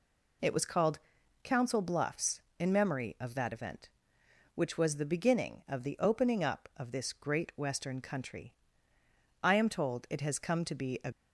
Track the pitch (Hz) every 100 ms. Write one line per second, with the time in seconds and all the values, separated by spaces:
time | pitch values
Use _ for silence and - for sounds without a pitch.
0 | _ _ _ _ 170 160 - 180 160 151
1 | _ _ _ _ - 247 247 226 175 170
2 | 127 - - - _ _ 180 196 202 135
3 | 113 - 123 123 117 113 101 - - _
4 | _ _ _ _ _ - 165 - 160 147
5 | 147 175 233 240 87 57 - 135 131 -
6 | 190 226 254 226 147 - - - 120 131
7 | - - 143 147 170 - 139 135 139 131
8 | - 135 - 92 110 _ _ _ _ _
9 | _ _ _ _ 175 202 220 - 139 123
10 | - 147 147 135 - 170 165 160 131 127
11 | 135 - _